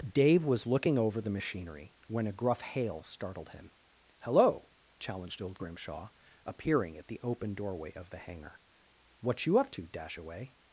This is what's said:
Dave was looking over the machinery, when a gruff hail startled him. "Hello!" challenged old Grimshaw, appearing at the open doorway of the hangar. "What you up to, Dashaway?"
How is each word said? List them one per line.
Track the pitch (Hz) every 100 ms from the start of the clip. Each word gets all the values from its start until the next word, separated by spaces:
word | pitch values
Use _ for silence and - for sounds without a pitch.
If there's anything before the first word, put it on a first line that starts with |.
Dave | 123 139 143 175
was | 151 123
looking | 117 135 180 135
over | 110 107
the | 107
machinery, | 98 - 95 87 73 76 _ -
when | 113 107
a |
gruff | 95 123 120
hail | - 139 113 80
startled | - - 92 92 78
him. | - - _ _ _ _ _
"Hello!" | 117 127 247 - - _ _ _
challenged | - 95 90 -
old | 95 92
Grimshaw, | 87 82 - 78 95 _ - - -
appearing | - 151 147 85 78
at | -
the | 113
open | 120 120 107
doorway | 98 101 90 78
of | - 87
the | 87
hangar. | - 85 76 - _ _ _ _ _ _
"What | 117 120
you | 160 208
up | 269
to, | - 82
Dashaway?" | 85 80 - 80 85 135 _ _